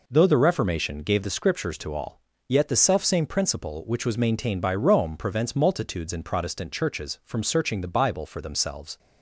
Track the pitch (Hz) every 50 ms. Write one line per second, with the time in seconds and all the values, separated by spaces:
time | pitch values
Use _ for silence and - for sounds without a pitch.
0 | _ _ 120 147 180 185 156 123 135 170 175 - 120 92 85 80 - - 76 76
1 | 76 104 104 104 95 101 - - - 196 180 - - 85 78 - - 80 73 73
2 | 62 - - _ _ _ _ _ _ _ 127 139 147 - 135 - - - 185 196
3 | - - 196 170 156 - - 196 196 - - - - 80 76 78 - - 117 120
4 | - 127 104 120 120 113 113 107 - 120 101 90 92 95 92 98 117 170 214 156
5 | 90 80 78 - - 104 90 110 117 120 - 139 147 185 185 - 110 - - 92
6 | 82 82 87 82 80 - - 90 85 85 - - 87 78 - - 160 156 - -
7 | 76 69 - _ _ - - 117 107 - - 160 156 - 113 98 90 90 87 113
8 | 135 123 - 80 76 - - 82 73 78 73 - - 76 71 73 73 - - _
9 | _ _ _ _